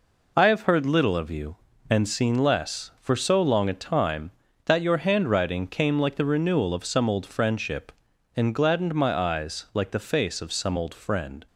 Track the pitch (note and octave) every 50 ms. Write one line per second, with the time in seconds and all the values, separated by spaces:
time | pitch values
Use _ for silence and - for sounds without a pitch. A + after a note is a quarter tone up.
0 | _ _ _ _ _ _ _ E3 F3+ G#3+ A3 G#3+ - - F3 D#3+ C3+ C3+ D3+ E3
1 | C#3+ G#2+ F2+ E2+ D#2+ D2+ E2 D2+ D2 D2+ E2+ _ _ _ _ _ _ - A2 G#2+
2 | G#2 G2 - - B2+ A#2+ A#2 B2 C#3 D3 B2+ F2 D#2 - - - - - _ _
3 | _ - B2+ B2 - - F#3 F#3+ F3+ D3 A#2 G#2 G2+ G2 F2+ - - - E3 D3+
4 | G#2+ E2 D#2 D#2 D2+ F2 _ _ _ _ _ _ _ - D#3+ E3+ E3+ E3+ E3+ D#3
5 | D3+ F#3+ G3+ G#3 F#3 A#2+ G#2 F#2+ F2+ E2 F2+ F2+ F#2 F#2 - - D#3 D3 D3 D3
6 | C#3+ C#3 C#3 - D3 C#3 D3 D3+ E3 F3 F#3 D3+ G2+ F2 F2 F2+ - - - C3
7 | B2 A2 G#2 G2 F#2 - - - A#2 A2 A2 G#2+ - - D2+ C#2 - - _ _
8 | _ _ _ _ _ _ _ B2 A#2 A#2 A2+ C#3 D3+ D#3 E3+ E3+ F3+ F3 D#3 D#3
9 | C#3 B2+ E2 D#2 F2+ F2 E2 D#2 D#2 D#2+ - - - _ _ G#2 F#2+ - - G#2
10 | - - - D#3 A2 E2+ - - E2+ E2 - - - G2 F2+ F2 E2+ D#2 - -
11 | - - G#2+ F#2 D2+ C2+ C#2 C#2+ - _ _